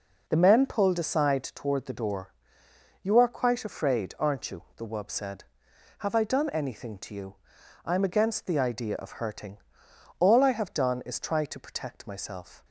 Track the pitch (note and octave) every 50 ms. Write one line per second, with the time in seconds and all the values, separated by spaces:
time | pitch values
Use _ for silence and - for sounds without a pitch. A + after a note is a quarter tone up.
0 | _ _ _ _ _ _ D#3+ D#3+ F3 F#3 G#3+ B3+ C4+ C4 - - G3 F#3+ F3+ E3+
1 | D#3+ - - E3+ D3 C#3+ C#3 C3+ - - _ - - C#3+ C#3+ C#3 C3 - A#2 -
2 | A#2 G#2 G2+ F#2+ F#2+ - _ _ _ _ _ _ _ _ _ _ _ _ _ _
3 | _ F#3 G#3 A#3 B3 A#3+ - - - A#3+ B3 A#3 - G3+ - - - C#3 C3 A#2
4 | F#2+ F#2 - - C#3+ D3+ C#3+ B2+ - - G2 E2+ - _ _ - A#2 G#2 A2 G#2+
5 | G2+ - - - G#2+ G2 G2 F#2+ - _ _ _ _ _ _ _ - - _ _
6 | - G3+ G#3 A3+ A3 A3 B3+ C4+ D#4 D#4 - D#3+ C#3+ C3+ A2+ - - A#2 G#2+ F#2+
7 | - - G#2+ G2+ F#2+ G2 - _ _ _ _ - - - - - _ - F3 F#3+
8 | G3 F3+ - G#3+ A3 A3+ G#3+ - _ - E3+ D3 C3 B2 A#2 - A#2+ G#2+ G2+ -
9 | - - - - A#2+ G#2+ G#2 - - G2 G2+ - _ _ _ _ - - - -
10 | - - - _ F3 F#3+ A3+ B3+ C#4 C4+ A#3+ A3 G#3 - _ - C3 B2+ B2+ B2
11 | - - - - - - E3 D#3 D3+ - - - - - _ - - B2 _ _
12 | - - G2 G2 - - G2+ F2+ F2+ - - - _ _